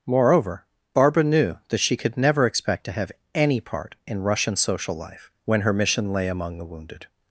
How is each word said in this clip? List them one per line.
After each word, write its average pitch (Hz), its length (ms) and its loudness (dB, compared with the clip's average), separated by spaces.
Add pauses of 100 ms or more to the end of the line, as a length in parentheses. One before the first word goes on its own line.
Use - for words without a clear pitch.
Moreover, 123 600 2 (280)
Barbara 147 300 4
knew 151 340 2 (120)
that 110 80 0
she - 180 0
could - 220 -4
never 139 280 4
expect - 400 -2
to 101 60 -6
have 92 200 -6 (220)
any 147 280 2
part - 340 -10 (100)
in 101 180 -4
Russian 104 320 0
social 95 400 -2
life 80 360 -14 (140)
when 110 160 2
her 104 120 2
mission 101 380 0
lay 95 160 -2
among 87 300 -6
the 85 80 -10
wounded. 82 420 -16 (220)